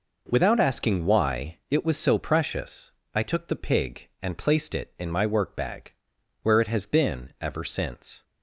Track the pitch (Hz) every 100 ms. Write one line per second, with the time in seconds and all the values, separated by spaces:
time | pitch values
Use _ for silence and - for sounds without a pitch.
0 | _ _ - 123 185 233 151 - 113 95
1 | 82 104 71 64 73 - _ 151 160 151
2 | - 107 - 160 - - - - - _
3 | _ 107 110 165 - 170 - 117 65 -
4 | - _ 92 87 - 156 - 76 - -
5 | 85 85 104 107 98 - 127 104 - _
6 | _ _ _ _ 113 110 107 110 - 160
7 | 131 65 65 _ 76 73 82 - 78 60
8 | - - _ _